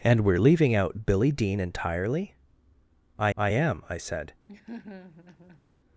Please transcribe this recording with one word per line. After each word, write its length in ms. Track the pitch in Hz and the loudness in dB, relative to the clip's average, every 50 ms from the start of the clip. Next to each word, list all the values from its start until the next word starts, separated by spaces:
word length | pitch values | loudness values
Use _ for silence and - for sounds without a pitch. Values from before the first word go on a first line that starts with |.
| - | 4
"And 180 | 117 120 113 | 4 4 4
we're 180 | 104 101 90 90 | 4 2 4 6
leaving 360 | 104 139 175 165 160 127 117 | 6 6 6 6 4 2 2
out 300 | 101 95 - - 107 107 | 0 0 -2 -4 -4 -2
Billy 260 | - 98 95 113 151 | 0 2 2 2 0
Dean 300 | 147 - 113 98 98 101 | 0 0 -2 -2 0 -2
entirely?" 720 | 92 90 - - - 87 85 87 92 107 135 170 202 - _ _ _ _ _ _ _ _ _ _ _ _ _ _ _ _ _ - | -4 -6 -6 -6 -6 -4 -4 -2 -2 -2 -2 -4 -6 -8 _ _ _ _ _ _ _ _ _ _ _ _ _ _ _ _ _ -2
"I 140 | 104 104 101 | -2 -2 0
I 140 | 104 104 101 | 0 -2 0
am," 340 | 104 127 160 156 101 - - | 0 0 0 0 -2 -4 -8
I 100 | - 87 | -12 -12
said. 360 | 85 - - 92 80 73 - - _ _ - 202 - _ - 233 226 196 208 196 185 180 185 156 165 175 175 170 _ 175 180 175 _ _ _ _ _ _ _ _ | -12 -8 -8 -8 -8 -8 -12 -18 _ _ -20 -20 -20 _ -18 -18 -16 -16 -18 -18 -18 -20 -20 -20 -20 -20 -20 -20 _ -20 -20 -20 _ _ _ _ _ _ _ _